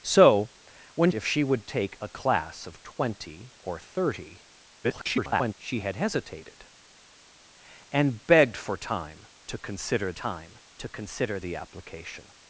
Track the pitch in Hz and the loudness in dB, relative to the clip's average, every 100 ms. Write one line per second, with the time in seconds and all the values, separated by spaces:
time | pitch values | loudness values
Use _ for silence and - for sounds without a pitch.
0 | - - 165 104 107 - - - - - | 4 10 10 10 0 -10 -20 -20 -12 2
1 | 170 110 - 151 139 127 - 131 98 - | 2 4 -2 0 2 2 0 -2 -2 -4
2 | 107 - 135 104 78 - 90 82 - - | -12 -2 0 2 0 -12 -16 -16 -16 -4
3 | 127 104 90 78 123 - 95 82 - - | -4 -4 -12 -14 -18 -12 -10 -10 -8 -2
4 | 175 - 80 92 - - - - 147 - | -2 -2 -12 -18 -20 -20 -20 -4 -4 -4
5 | - 135 104 - 120 - - 117 98 95 | -4 -2 0 0 -2 -4 -6 -4 -4 -4
6 | 208 139 - 80 78 - - - - - | -2 -2 -6 -16 -16 -20 -20 -20 -20 -20
7 | - - - - - - - - - 139 | -20 -20 -20 -20 -20 -20 -20 -20 -4 0
8 | 143 113 - 165 135 98 - 95 - 104 | 0 0 6 8 8 2 -6 -6 -4 -4
9 | 78 78 - - - - - 98 - 117 | -6 -14 -20 -20 -12 -10 -8 -8 -2 -2
10 | 98 87 117 85 82 - - - 123 - | -2 -4 -6 -6 -12 -20 -20 -14 -12 -10
11 | 104 - 120 98 87 80 80 90 - 82 | -12 -4 -4 -4 -6 -8 -10 -14 -14 -14
12 | 82 - - - | -14 -16 -18 -20